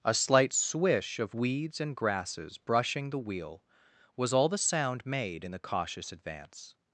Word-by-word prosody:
A 110 Hz, -, +3 dB
slight 130 Hz, +3 st, +6 dB
swish 175 Hz, -3 st, +2 dB
of 115 Hz, -1 st, -4 dB
weeds 140 Hz, +7 st, -2 dB
and 150 Hz, -3 st, -4 dB
grasses 100 Hz, -4 st, -3 dB
brushing 125 Hz, +5 st, 0 dB
the 145 Hz, -, -4 dB
wheel 100 Hz, -9 st, -8 dB, 0.5 s
was 125 Hz, 0 st, -1 dB
all 130 Hz, +3 st, +6 dB
the 205 Hz, -, -2 dB
sound 130 Hz, -, +1 dB
made 125 Hz, -11 st, -4 dB
in 90 Hz, -, -9 dB
the 95 Hz, -, -10 dB
cautious -, -, -5 dB
advance. 75 Hz, -3 st, -13 dB
125 Hz, 165 wpm, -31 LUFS, 105-140 Hz, 0.5 s, slight